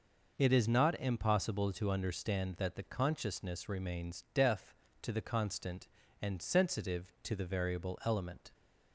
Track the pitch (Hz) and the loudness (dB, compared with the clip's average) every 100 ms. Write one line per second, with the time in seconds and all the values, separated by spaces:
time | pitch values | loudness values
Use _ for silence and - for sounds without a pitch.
0 | _ _ _ - 135 127 110 120 151 - | _ _ _ 2 6 6 6 6 4 2
1 | 127 117 110 107 - 101 101 - 104 95 | -2 0 4 2 2 0 0 2 0 2
2 | 95 - - 98 92 90 92 - - - | 0 -2 -2 0 -2 -2 -4 -4 -10 -2
3 | 139 156 107 - 95 87 - 95 92 87 | 0 0 -4 -4 -6 -6 -4 -4 -2 -2
4 | 85 - _ - 131 107 - _ _ _ | -4 -8 _ 2 2 2 -6 _ _ _
5 | - 107 - 117 104 - 92 90 - _ | -6 -6 -2 -2 -2 -4 -8 -8 -14 _
6 | _ _ 104 92 - 180 185 - 95 87 | _ _ -6 -4 0 2 2 -2 -2 -4
7 | 92 _ - 95 90 92 90 90 92 - | -6 _ -6 -4 -2 0 0 -2 -4 -4
8 | 117 107 90 90 - _ _ _ _ | -2 -2 -2 -10 -18 _ _ _ _